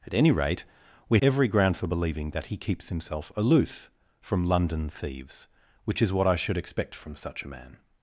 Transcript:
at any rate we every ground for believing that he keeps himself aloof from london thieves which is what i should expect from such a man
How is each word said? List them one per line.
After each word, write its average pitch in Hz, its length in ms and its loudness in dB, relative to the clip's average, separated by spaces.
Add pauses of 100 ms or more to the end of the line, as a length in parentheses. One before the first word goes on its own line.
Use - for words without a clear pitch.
at - 100 -6
any 143 160 6
rate 78 340 0 (440)
we 113 100 6
every 135 280 4
ground 98 280 4
for 92 120 -4
believing 82 440 -2
that 76 160 -6
he 107 100 -6
keeps - 340 -6
himself 80 460 -6
aloof 113 540 2 (300)
from 90 260 0
london 82 420 0
thieves 67 600 -12 (360)
which - 180 -2
is 95 100 2
what 95 160 4
i 90 80 4
should 87 220 -2
expect - 360 -6
from 76 220 -14
such - 280 -10
a 71 40 -12
man 62 300 -16 (260)